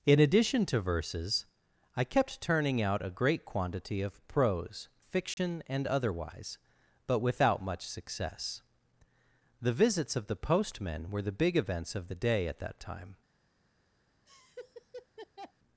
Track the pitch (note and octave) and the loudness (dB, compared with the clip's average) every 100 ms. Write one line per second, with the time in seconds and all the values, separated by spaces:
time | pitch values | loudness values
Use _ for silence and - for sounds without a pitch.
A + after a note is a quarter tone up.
0 | - C#3+ D3+ F#3+ A#3 B3+ F#3+ A#2+ F2+ E2+ | 8 8 8 6 4 2 2 0 2 0
1 | - E2+ F2 - - _ _ _ _ - | -2 -6 -2 -4 -4 _ _ _ _ -4
2 | B2+ C4+ C4+ - - D#3+ D3 B2+ G2+ G2+ | 2 2 2 -4 0 2 2 2 2 0
3 | G2 F2+ B2+ E3 - G#2 F2+ F2+ - G2+ | -2 0 2 2 -4 -4 -2 -4 -4 -4
4 | G2 - - D3 A#2+ F2+ E2+ - - _ | -4 -8 -4 2 2 2 -4 -12 -16 _
5 | _ F#3+ - - F3+ E3+ - C3+ C#3 C#3 | _ -4 -4 -4 -4 -4 -4 -4 0 0
6 | A#2+ E2+ D#2+ F2+ F2 - _ _ _ _ | 0 -2 -8 -10 -14 -14 _ _ _ _
7 | - A#2+ B2 - C3 F#2+ F#2+ F2 - - | -2 0 0 4 4 4 -2 -6 -8 -12
8 | - - F2 - - - _ _ _ _ | -12 -6 -6 -6 -10 -12 _ _ _ _
9 | _ _ _ _ _ _ A#2 A#2+ A#3 F3+ | _ _ _ _ _ _ -2 4 2 2
10 | C3+ B2+ G2+ G#2 - F3 G#3+ - F#2 D#2 | -2 -4 -4 -6 2 2 0 -6 -6 -4
11 | E2+ G2+ G2+ G2 E3+ E3+ G2+ E2+ E2 G2+ | -4 -4 -4 0 2 2 0 -4 -4 -8
12 | F2 F2+ A#2 A2 E2+ - F#2 - - F2 | -8 -2 0 2 0 -4 -10 -10 -12 -12
13 | F#2 F#2+ _ _ _ _ _ _ _ _ | -14 -20 _ _ _ _ _ _ _ _
14 | _ _ _ C6+ B5+ - B4 A#4+ _ B4 | _ _ _ -20 _ -20 -20 -20 _ -20
15 | B4 - G#4 - G4+ _ _ | _ -18 -18 -14 -16 _ _